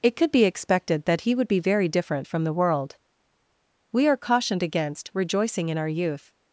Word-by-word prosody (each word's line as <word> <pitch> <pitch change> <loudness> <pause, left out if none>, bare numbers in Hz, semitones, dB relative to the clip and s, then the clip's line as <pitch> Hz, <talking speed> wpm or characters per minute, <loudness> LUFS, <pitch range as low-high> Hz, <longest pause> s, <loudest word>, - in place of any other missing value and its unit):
It 235 0 +4
could 335 -2 +2
be 245 -5 +6
expected 180 -4 0
that 170 -2 +2
he 240 +1 +1
would 255 -1 0
be 200 -3 +2
very 190 +1 +2
different 155 -4 -2
from 165 -2 -3
the 160 - -1
world. 155 -5 0 0.9
We 255 +5 +3
are 285 -2 +5
cautioned 240 -6 0
against 155 -3 -3
"rejoicing 190 -1 -1
in 160 - -3
our 155 0 -3
youth." 155 -3 -4
180 Hz, 195 wpm, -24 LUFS, 160-220 Hz, 0.9 s, be